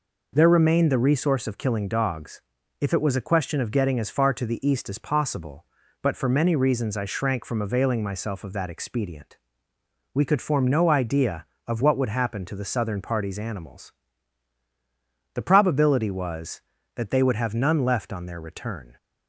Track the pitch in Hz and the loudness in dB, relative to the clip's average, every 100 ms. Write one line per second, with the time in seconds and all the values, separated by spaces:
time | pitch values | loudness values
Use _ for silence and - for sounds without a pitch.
0 | _ _ _ 143 170 170 160 165 165 131 | _ _ _ 4 6 6 6 4 4 4
1 | 131 147 147 135 - - 135 113 101 113 | 4 2 2 0 -2 -4 -2 -2 0 0
2 | 107 80 78 - _ _ _ _ 143 165 | 0 -4 -10 -18 _ _ _ _ -2 0
3 | 151 127 - 165 - 143 113 131 135 127 | 2 0 2 0 2 -2 0 0 2 0
4 | 107 - 139 127 113 117 143 135 - - | -2 0 0 0 -4 -2 0 -2 -4 -12
5 | - 151 139 98 78 71 _ _ _ _ | -4 -2 -2 -6 -10 -14 _ _ _ _
6 | - - 131 135 175 156 131 117 113 101 | -4 0 0 2 2 2 2 2 -2 -4
7 | 98 - 135 127 - 113 101 123 135 120 | -6 -4 -2 -4 -4 -4 -2 0 0 0
8 | 104 95 - 98 98 98 90 82 - 120 | -2 -4 -6 -8 -6 -6 -6 -8 -6 -4
9 | 95 76 - - _ _ _ _ _ _ | -4 -8 -16 -20 _ _ _ _ _ _
10 | _ 143 147 143 - 143 127 147 175 147 | _ -2 0 0 0 0 2 2 2 2
11 | 120 139 120 80 - _ - 113 139 123 | 2 0 0 -2 -14 _ -6 0 2 2
12 | 123 117 123 101 90 98 98 123 110 104 | -2 -2 -2 -4 -8 -8 -6 -4 -2 -4
13 | - 110 101 95 110 101 78 - - _ | -2 -4 -2 -6 -6 -8 -10 -16 -20 _
14 | _ _ _ _ _ _ _ _ _ _ | _ _ _ _ _ _ _ _ _ _
15 | _ _ _ - - 196 190 139 151 131 | _ _ _ -8 4 4 6 4 4 4
16 | 107 92 90 80 82 - _ _ _ - | 0 -2 -4 -4 -8 -12 _ _ _ -8
17 | 113 131 131 110 113 113 139 160 127 120 | -2 2 2 2 -2 0 0 2 2 0
18 | - 92 90 87 80 - 120 87 60 64 | -2 -8 -8 -8 -10 -8 -8 -8 -12 -20
19 | _ _ | _ _